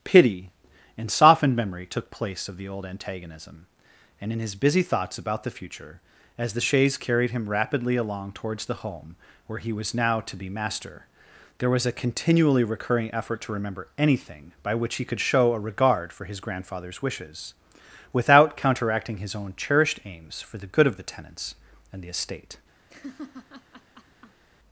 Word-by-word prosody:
Pity 100 - +6 0.5
and 110 -1 -6
softened 155 -1 +8
memory 95 -6 -4
took - - -7
place 95 0 -6
of 95 - -12
the 95 0 -10
old 100 0 -9
antagonism, 90 -4 -12 0.5
and 105 +3 -5
in 115 - -4
his 110 -3 -5
busy 145 - +4
thoughts 180 - -2
about - - -5
the - - -5
future, - - -14 0.4
as 120 -2 -4
the 120 - -3
chaise 140 +1 +4
carried 120 -1 0
him 115 -4 -4
rapidly 120 +4 0
along 100 -4 -4
towards 110 +2 -6
the - - -6
home 80 +3 -11 0.3
where 110 +1 -7
he 115 - -6
was 110 -2 -4
now 115 -1 +1
to - - -10
be 95 0 -10
master, 105 +1 -6 0.5
there 125 - +1
was 125 0 +2
a 125 - +1
continually 140 +3 +3
recurring 115 0 -2
effort 115 0 -5
to - - -8
remember 100 -3 -7
anything 90 - 0
by - - -1
which 115 +1 -2
he 125 - -4
could 120 -3 -6
show 120 +1 +4
a 115 - -3
regard 110 -4 +1
for 100 - -13
his 100 +1 -9
grandfather's 90 +1 -9
wishes, 80 - -7 0.6
without 145 +4 +7
counteracting 115 -4 0
his 100 +2 -7
own 100 -2 -9
cherished 155 +2 +3
aims 80 -5 -12
for - - -13
the 100 -2 -12
good 150 +9 +5
of 110 - -3
the 95 - -15
tenants - - -10 0.4
and 95 -1 -12
the 90 - -14
estate. 90 - -7
110 Hz, 170 wpm, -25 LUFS, 95-125 Hz, 0.6 s, softened